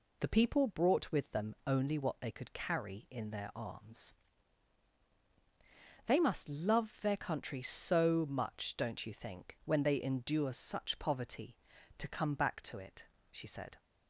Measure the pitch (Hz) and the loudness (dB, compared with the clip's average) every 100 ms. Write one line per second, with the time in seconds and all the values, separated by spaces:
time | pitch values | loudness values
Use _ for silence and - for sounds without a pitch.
0 | _ _ 143 220 233 294 262 - 175 190 | _ _ 2 4 4 4 2 2 4 4
1 | - 151 - 110 107 - - 135 139 151 | 2 -2 0 -4 -4 -6 0 0 2 0
2 | 131 - 120 - 113 - - 165 104 98 | -2 -4 -8 -8 -12 -8 -4 -4 -4 -10
3 | - 240 151 107 104 - 107 - 107 113 | -10 -8 -6 -6 -8 -8 -10 -10 -10 -8
4 | - _ _ _ _ _ _ _ _ _ | -8 _ _ _ _ _ _ _ _ _
5 | _ _ _ _ _ _ - - - - | _ _ _ _ _ _ -20 -20 -20 -14
6 | - 294 302 160 - 143 180 226 220 - | 2 4 4 2 -6 -2 2 2 2 -4
7 | 208 202 - 156 - 135 131 - - 170 | -2 -2 -2 -4 -4 -6 2 2 6 6
8 | 165 165 151 135 117 - - - 120 113 | 6 4 2 0 -2 -4 -8 -2 -2 -2
9 | 113 104 117 90 - - - 151 143 143 | -8 -8 -10 -10 -14 -14 0 2 4 2
10 | 135 131 123 151 139 123 - - - - | 0 -2 0 0 0 0 -2 -2 -2 -2
11 | - 131 120 - 110 - _ - - - | 0 -2 -2 -6 -8 -14 _ -20 -20 -8
12 | - - 151 143 143 - - 98 95 - | -8 -2 -2 2 0 0 -8 -8 -12 -16
13 | - _ _ - 107 - 95 - _ _ | -20 _ _ -12 -6 -6 -6 -12 _ _